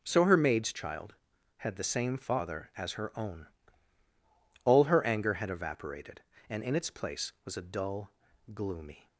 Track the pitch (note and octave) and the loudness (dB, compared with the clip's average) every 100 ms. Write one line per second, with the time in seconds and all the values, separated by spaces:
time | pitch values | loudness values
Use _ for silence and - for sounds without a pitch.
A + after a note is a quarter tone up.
0 | - E3+ F3+ F3+ D3 A#2 A2+ - E2 D#2 | 2 4 6 6 6 2 0 -6 -8 -8
1 | E2 - _ _ _ _ A2 F#2+ - B2 | -10 -18 _ _ _ _ -6 -4 -4 -2
2 | B2 C3 - B2 E2+ D#2 D2+ - F#2 - | -2 -4 -2 -2 -2 -8 -10 -10 -8 -6
3 | G#2+ - G#2+ E2+ - _ _ _ _ _ | -8 -6 -8 -8 -16 _ _ _ _ _
4 | _ _ _ _ _ _ - C3 C#3+ E3 | _ _ _ _ _ _ 6 8 8 4
5 | A#2 G#2+ G#2+ F#2+ G2 F2 E2 D2+ D2+ C#2+ | 4 0 0 -2 -4 -4 -6 -6 -10 -10
6 | - - _ - - G#2+ B2 D3+ - - | -12 -18 _ -20 -10 -6 -2 -2 -4 -6
7 | F#2 C#2+ - _ - G2 F2+ G2+ G2 G2+ | -6 -6 -8 _ -10 -10 -6 -4 -4 -6
8 | G2+ _ _ _ - G#2 G2 E2+ D2+ D2 | -10 _ _ _ -16 -6 -4 -4 -10 -16
9 | _ | _